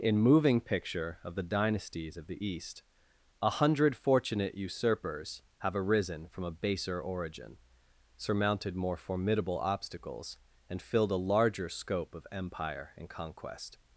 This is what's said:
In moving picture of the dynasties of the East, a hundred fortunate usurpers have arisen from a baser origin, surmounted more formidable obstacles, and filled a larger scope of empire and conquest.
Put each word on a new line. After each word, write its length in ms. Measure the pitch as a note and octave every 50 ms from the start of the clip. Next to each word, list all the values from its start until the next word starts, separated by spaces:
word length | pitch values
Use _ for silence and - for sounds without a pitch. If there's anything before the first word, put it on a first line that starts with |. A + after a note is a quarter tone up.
In 160 | G2 A2+ G#2+
moving 440 | G#2+ G#2+ B2 C#3+ D#3+ D3+ D3 B2 A#2
picture 580 | - - G#2+ F2+ - - - F2+ E2 E2+ E2+ - -
of 120 | F2+ E2+
the 80 | F#2+ F2+
dynasties 720 | E2+ G#2 G2+ G#2 A2 G#2+ G2 - - - F2 D#2+ D#2+ D2
of 80 | E2 D2+
the 180 | D2 F2+ -
East, 420 | G2+ G#2 F2 E2 - - - - _ _ _ _ _ _ _ _ _ _ _ _ -
a 60 | G#2
hundred 480 | - - D3 D3+ D#3+ C3+ D3+ D3 C3+
fortunate 580 | - - C#3 C3+ B2+ - - A2+ G2+ G2 F#2 -
usurpers 880 | G2 G2 F2+ - - - A#2 A2 - - E2+ D2+ D2+ D#2+ - - - _ _ _
have 180 | _ - G2 F2+
arisen 540 | G2+ F#2 G2 A2 G#2+ F#2+ F2 E2+ D#2 D#2+ -
from 160 | - - F2+
a 80 | F2 E2
baser 480 | - - G2+ G2 F#2 - F#2+ F2+ F2
origin, 560 | C#2 F2+ F#2 F2+ E2+ D#2+ D#2+ - A#1+ G#1+ - - _ _ _ _ _ _ _ _ _ _ _
surmounted 600 | - - - G#2+ G2+ G#2 G#2 G#2 G#2 - G2+ F2+
more 200 | F#2 F#2 F#2 F2+
formidable 600 | F2 - - F#2 F#2 F#2 G2+ G#2+ G#2+ F2 F#2 F2+
obstacles, 800 | - - F#2+ G2+ - - - - - - D2 B1+ A1+ - - - - _ _ _ _ _ _
and 140 | F2+ F#2 -
filled 260 | - - A2+ A2 G2
a 60 | F#2+
larger 520 | F#2 F#2 F#2+ G2+ G#2+ A#2 A#2 G2 - F2+
scope 460 | E2 - - - - G2+ F2+ D#2+ - -
of 140 | E2 - -
empire 600 | - G2 F#2+ F2 - - E2 D#2 D2 C#2 D2+ - -
and 140 | - E2 -
conquest. 720 | - - E2 D#2+ E2 - - - - - - - - _ _ _ _